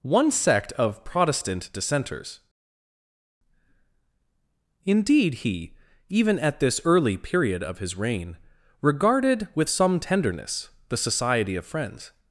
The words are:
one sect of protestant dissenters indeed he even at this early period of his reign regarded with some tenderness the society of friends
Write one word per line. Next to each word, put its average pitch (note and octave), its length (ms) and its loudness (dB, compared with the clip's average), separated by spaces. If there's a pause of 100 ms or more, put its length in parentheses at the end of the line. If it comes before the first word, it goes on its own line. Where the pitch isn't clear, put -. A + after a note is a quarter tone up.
one A#3+ 300 4
sect - 420 2
of A2 300 -2
protestant C3+ 680 -2
dissenters - 680 -6 (2500)
indeed G#3 520 2 (100)
he F2 300 -4 (320)
even G#3+ 320 2
at D3 200 0
this C3 240 2
early D#3 340 4
period G#2 440 -2
of F2 160 -8
his F#2 180 -8
reign F#2 420 -6 (440)
regarded G#3+ 720 2
with D#3 160 0
some F#3 320 2
tenderness C3+ 680 -4 (200)
the A#2+ 80 -4
society A#2 580 -2
of F2 100 -6
friends A#2+ 460 -10 (200)